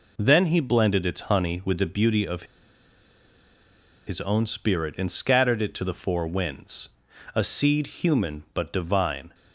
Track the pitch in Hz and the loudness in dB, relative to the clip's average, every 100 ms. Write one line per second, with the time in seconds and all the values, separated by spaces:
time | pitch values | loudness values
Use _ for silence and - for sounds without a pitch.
0 | _ - 107 156 180 170 127 120 110 98 | _ -2 4 6 6 2 2 4 4 4
1 | 90 - - 98 90 87 95 90 90 101 | 0 -4 0 2 2 -2 -2 0 0 2
2 | 113 107 85 87 - _ _ _ _ _ | 2 2 -2 -6 -10 _ _ _ _ _
3 | _ _ _ _ _ _ _ _ _ _ | _ _ _ _ _ _ _ _ _ _
4 | - 87 98 107 110 - 107 87 78 85 | -10 -6 -2 0 0 -2 0 0 -2 -4
5 | 92 - - 127 127 113 104 - 92 87 | -4 -2 2 2 2 0 -2 -4 -6 -4
6 | - 87 82 92 85 69 - - - _ | -2 -2 0 -2 -2 -6 -8 -10 -10 _
7 | _ - - 113 104 - 147 147 147 - | _ -20 -6 -2 0 0 0 0 -4 -2
8 | 170 139 85 76 - - 80 95 85 98 | 0 2 0 -6 -8 -6 -4 -4 0 0
9 | 85 69 73 _ _ | 0 -4 -12 _ _